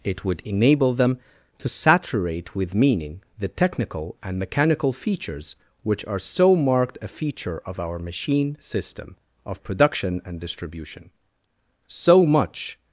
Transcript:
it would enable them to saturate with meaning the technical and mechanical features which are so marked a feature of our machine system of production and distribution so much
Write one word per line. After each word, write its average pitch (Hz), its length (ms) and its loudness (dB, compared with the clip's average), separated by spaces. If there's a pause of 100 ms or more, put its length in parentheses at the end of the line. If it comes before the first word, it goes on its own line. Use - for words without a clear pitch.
it 95 220 -6
would 90 160 -2
enable 127 520 2
them 127 260 2 (400)
to 135 100 -4
saturate 90 880 2
with 92 200 -4
meaning 95 460 2 (180)
the 98 100 -4
technical 107 720 -2
and 95 160 -4
mechanical 143 540 0
features - 640 -6 (260)
which 104 220 -2
are 98 140 -4
so 185 360 4
marked 127 460 2
a 101 80 -8
feature 110 560 -6
of 92 140 -8
our 85 200 -6
machine 143 640 -2
system - 560 -6 (280)
of - 180 -8
production 95 640 0
and 87 140 -10
distribution 82 720 -10 (760)
so 180 380 6
much - 540 0 (140)